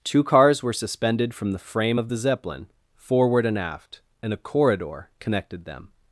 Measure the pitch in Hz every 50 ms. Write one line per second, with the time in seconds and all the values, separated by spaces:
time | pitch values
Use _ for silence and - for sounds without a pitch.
0 | _ - - 143 143 - 151 131 135 143 147 - - 120 110 - 117 107 - _
1 | - 113 113 113 120 120 117 - 104 101 95 87 - - - 113 110 113 120 123
2 | 113 117 123 113 117 135 131 - - 90 73 67 - _ _ _ _ _ _ _
3 | - - 127 127 127 123 123 123 113 113 107 101 90 82 76 - _ _ - -
4 | _ _ _ _ - 107 104 - _ - - 143 147 127 107 90 87 73 71 71
5 | 85 _ _ _ - 113 107 98 - _ - 90 82 80 71 65 80 - _ _
6 | _ _